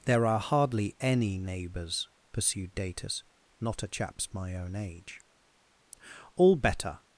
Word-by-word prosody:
There 120 -3 +5
are 110 -1 +4
hardly 115 -5 +2
any 120 -7 +2
neighbours," 90 -2 -5 0.2
pursued 95 -2 +1
Datus," 90 -3 -5 0.4
not - - -4
a - - -4
chaps - - -4
my 95 -1 -7
own 90 +1 -8
age."" 95 -3 -9 1.2
All 185 +2 +9
better. 150 - 0
95 Hz, 125 wpm, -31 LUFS, 90-115 Hz, 1.2 s, All